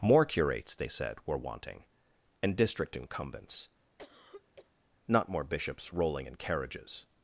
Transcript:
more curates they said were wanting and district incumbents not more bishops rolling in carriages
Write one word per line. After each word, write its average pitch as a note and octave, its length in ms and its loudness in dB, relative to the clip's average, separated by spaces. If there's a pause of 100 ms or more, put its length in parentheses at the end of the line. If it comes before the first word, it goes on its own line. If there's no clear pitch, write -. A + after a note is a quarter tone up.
more C#3 220 8
curates C#2 500 0
they - 120 -4
said - 400 -4
were D2+ 100 0
wanting A1+ 480 -8 (560)
and G2 160 2
district - 400 0
incumbents - 720 -6 (1400)
not A2+ 200 4
more E2+ 160 -2
bishops - 520 -6
rolling D2+ 340 0
in B1+ 80 -12
carriages - 720 -6 (180)